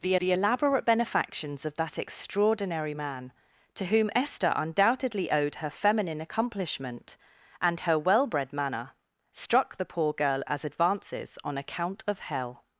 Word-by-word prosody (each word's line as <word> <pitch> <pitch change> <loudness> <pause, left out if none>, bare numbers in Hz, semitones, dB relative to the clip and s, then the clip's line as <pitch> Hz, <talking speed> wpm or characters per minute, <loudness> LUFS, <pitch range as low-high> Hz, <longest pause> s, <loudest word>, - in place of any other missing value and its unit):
The 185 0 +2
the 180 0 +1
elaborate 245 +9 +3
benefactions 195 - 0
of 155 -1 -5
that 160 0 -3
extraordinary 195 -8 0
man, 135 -4 -6 0.4
to 195 - -3
whom 215 +2 +3
Esther 250 - +2
undoubtedly 200 - +2
owed 145 -1 +2
her 150 -2 -5
feminine 200 -4 +1
accomplishment 165 - -4 0.4
and 170 0 +2
her 165 -3 +3
well 195 - +5
bred 140 - -2
manner, 135 -3 -3 0.4
struck - - +2
the 185 - -3
poor 155 -4 -1
girl 140 -2 +1
as 145 -1 -2
advances 170 +7 -1
on 145 -1 -4
account 175 +8 -4
of 205 -1 -1
hell. 125 -1 -6
170 Hz, 145 wpm, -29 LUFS, 145-205 Hz, 0.4 s, well